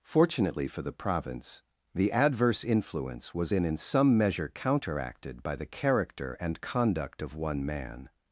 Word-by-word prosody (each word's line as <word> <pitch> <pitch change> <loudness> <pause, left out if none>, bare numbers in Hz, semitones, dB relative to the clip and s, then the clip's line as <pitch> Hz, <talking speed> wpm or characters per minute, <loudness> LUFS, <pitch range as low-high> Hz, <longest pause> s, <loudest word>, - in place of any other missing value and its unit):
Fortunately 145 - +3
for - - -8
the - - -5
province, 60 -1 -4 0.3
the 95 +3 +2
adverse 120 -2 +4
influence 65 - -2
was 85 +2 -1
in 95 -4 +3
in 80 -1 0
some 135 - +5
measure 95 -7 +2
counteracted 75 - -3
by - - -3
the - - -7
character 65 -2 -1
and 85 -2 -5
conduct 100 - -1
of 75 - -7
one 75 -3 -3
man. 65 -3 -7
85 Hz, 150 wpm, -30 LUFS, -, 0.3 s, some